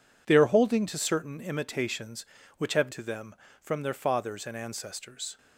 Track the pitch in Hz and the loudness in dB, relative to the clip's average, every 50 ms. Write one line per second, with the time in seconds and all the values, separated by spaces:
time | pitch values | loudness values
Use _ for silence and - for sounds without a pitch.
0 | _ _ _ _ _ - 151 151 151 123 - 220 247 214 233 220 208 180 - 156 | _ _ _ _ _ 6 8 8 8 8 6 4 6 6 2 0 0 -2 -4 -6
1 | - - 165 160 160 147 139 156 170 185 151 151 147 - - 139 123 120 - - | -2 0 0 -2 -2 -6 -12 -10 -8 -6 -6 -6 -6 -4 -2 -2 -2 -2 -4 -8
2 | 113 110 117 - - _ - - - - _ _ 151 - - 151 147 131 - - | -10 -12 -14 -14 -16 _ -20 -20 -20 -20 _ _ -4 2 2 2 2 2 -4 -12
3 | 113 113 110 110 110 110 110 _ - - - _ _ - 156 147 143 139 131 - | -8 -8 -8 -8 -10 -14 -18 _ -20 -20 -20 _ _ -6 -6 -4 -2 -6 -6 -2
4 | - 143 127 120 110 113 104 104 - 120 113 117 113 117 110 - - 104 - - | 0 2 2 2 0 -4 -8 -8 -10 -10 -8 -8 -8 -8 -8 -10 -12 -12 -12 -14
5 | - 123 127 - - - - _ _ _ _ | -14 -16 -12 -12 -12 -12 -12 _ _ _ _